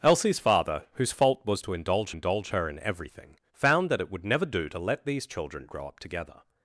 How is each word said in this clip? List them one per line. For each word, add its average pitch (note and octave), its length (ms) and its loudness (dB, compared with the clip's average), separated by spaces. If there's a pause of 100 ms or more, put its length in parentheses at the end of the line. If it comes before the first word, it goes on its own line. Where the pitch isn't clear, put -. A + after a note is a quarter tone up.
Elsie's E3+ 360 4
father, E2 540 2
whose B2+ 180 -2
fault C3+ 340 2
was G#2 160 0
to - 140 -6
indulge F#2 400 0
indulge F#2 400 -2
her F2 180 0
in D2+ 120 -8
everything, - 560 -10 (180)
found D#3+ 360 2
that A2+ 120 0
it F2 80 -4
would F#2 140 -8
never C3 200 2
do G2 240 -2
to F2 100 -10
let G2+ 280 -4
these C#3 200 -4
children D2 380 -8
grow C#2+ 240 -10
up - 100 -16
together. E2+ 440 -10 (240)